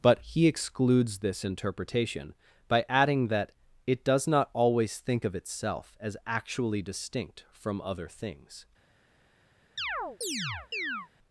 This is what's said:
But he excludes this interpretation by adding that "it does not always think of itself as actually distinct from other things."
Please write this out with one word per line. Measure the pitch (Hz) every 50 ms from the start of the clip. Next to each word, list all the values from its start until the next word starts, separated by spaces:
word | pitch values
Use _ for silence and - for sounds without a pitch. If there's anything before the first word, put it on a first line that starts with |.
But | - 123 117 -
he | - - - 160 165
excludes | 160 151 - - - _ - 131 123 127 127 120 117 101 98
this | - 101 90 - -
interpretation | 98 95 - - 101 92 - 92 - - 120 117 - - - 71 - - _ _ _ _ _ _
by | _ 117 117 117 -
adding | 127 135 139 143 143 135 127
that | 107 110 104 98 - _ _ _ _ _ _ _
"it | - 131 - _
does | 135 131 139 -
not | 160 156 143 123 - -
always | 120 120 120 120 120 113 101 -
think | - _ - 123 117 -
of | 104 87
itself | 87 _ - - - - 107 90 67 - - _ _
as | 104 110 98 - _
actually | 113 113 113 - - - - 123 113 104 104
distinct | 87 98 95 - - - - 127 98 - _ - - _
from | _ - - 110 101 98
other | - 95 95 90 85
things." | 76 - - 117 104 78 69 - _ - - - _ _ _ _ _ _ _ _ _ _ _ _ _ _ _ _ _ _ _ _ _ _ 1077 1077 1047 762 571 427 294 466 370 466 370 294 220 180 135 104 - - _ 1077 1077 - - 1077 1077 1077 988 _ _ _ _